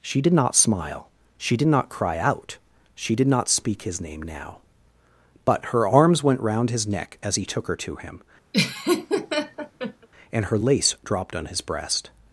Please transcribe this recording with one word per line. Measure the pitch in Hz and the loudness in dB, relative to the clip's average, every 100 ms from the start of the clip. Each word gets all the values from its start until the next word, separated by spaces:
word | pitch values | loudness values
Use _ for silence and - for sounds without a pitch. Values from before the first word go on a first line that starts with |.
She | - 139 | -2 0
did | 151 | 4
not | 170 123 | 4 4
smile, | - - 98 78 71 - _ _ _ | 4 4 2 -4 -10 -12 _ _ _
she | - | -2
did | 120 156 | 2 4
not | 143 - | 4 0
cry | - 95 82 | -4 -2 0
out, | 113 120 - - _ _ _ | 0 0 -8 -20 _ _ _
she | - - | -12 -2
did | 113 131 | 2 4
not | 131 - | 2 2
speak | - - 101 | -2 -2 -6
his | 104 85 | -6 -8
name | 82 78 | -10 -10
now; | 80 76 - - _ _ _ _ _ _ _ _ | -12 -10 -12 -16 _ _ _ _ _ _ _ _
but | - 110 - | 0 0 0
her | 120 104 | 0 4
arms | 135 165 170 | 6 6 6
went | 143 131 | 2 2
round | 110 110 120 | 0 0 0
his | 120 104 | -2 -2
neck | 98 - - | -4 -4 -8
as | 104 | -4
he | 104 | -4
took | 95 - - | -4 -6 -4
her | 82 | -6
to | - | -6
him, | 73 82 87 _ _ _ - - - - 349 - 403 - 302 302 - 302 _ 233 - _ - - | -10 -12 -16 _ _ _ 0 0 -2 -2 -2 0 -4 -2 -4 -4 -12 -16 _ -12 -12 _ -20 -6
and | 113 98 | -4 0
her | 110 | 0
lace | 120 127 - - | 2 2 2 -4
dropped | - 98 92 87 | -4 -4 -4 -8
on | - | -8
his | 90 | -8
breast. | - 76 78 - - _ _ | -6 -8 -4 -6 -8 _ _